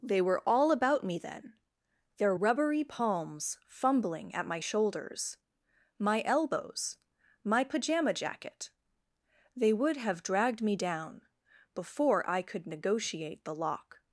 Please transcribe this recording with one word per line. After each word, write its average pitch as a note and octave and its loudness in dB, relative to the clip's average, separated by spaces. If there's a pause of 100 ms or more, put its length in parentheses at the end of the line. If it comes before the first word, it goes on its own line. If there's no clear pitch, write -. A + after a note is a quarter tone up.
They G3 2
were F#3 2
all C#4 6
about C4+ 2
me F3 -2
then, - -12 (640)
their G3+ 4
rubbery C4 2
palms E3+ -2
fumbling F#3+ 0
at F3 -2
my E3+ -4
shoulders, - -2 (640)
my G#3 0
elbows, - -2 (460)
my A3+ 2
pajama D4+ 0
jacket. - -8 (840)
They A3 4
would C#4+ 2
have G#3+ -4
dragged A3 0
me G#3 2
down E3 -6 (540)
before G#3 2
I F3+ 0
could F3+ -8
negotiate D#3+ -4
the D#3 -6
lock. D#3 -6 (140)